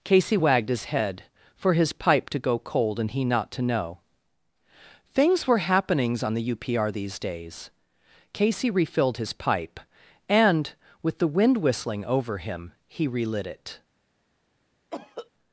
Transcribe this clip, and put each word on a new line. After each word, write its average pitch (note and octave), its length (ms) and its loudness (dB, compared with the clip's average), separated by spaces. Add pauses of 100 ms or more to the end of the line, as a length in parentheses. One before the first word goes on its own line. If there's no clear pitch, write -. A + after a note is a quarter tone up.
Casey G3 340 4
wagged C3 340 2
his A#2+ 160 -2
head. G#2 380 -2 (360)
For F#3 140 2
his D#3+ 180 2
pipe - 380 2
to C#3 100 -2
go A#2+ 180 0
cold A2+ 420 -2
and A2 120 -2
he C3 140 -2
not A#2+ 260 0
to C3 100 -6
know! G2+ 360 -2 (1120)
Things E4 340 2
were A#3+ 120 4
happenings D#3 640 0
on A2 100 -2
the A#2 100 -2
U. A#2+ 120 -2
P. A#2 220 -4
R. G#2+ 120 0
these G2+ 300 -8
days. E2+ 500 -8 (600)
Casey A3 380 0
refilled D#3 480 0
his A2+ 160 -6
pipe, - 480 -4 (480)
and, G3 460 2 (280)
with E3 180 -4
the F3 80 2
wind G3+ 300 4
whistling A#2 460 -2
over A#2 360 -2
him, F2 340 -8 (160)
he D#3+ 180 -2
relit A2 400 -2
it. - 320 -14 (1700)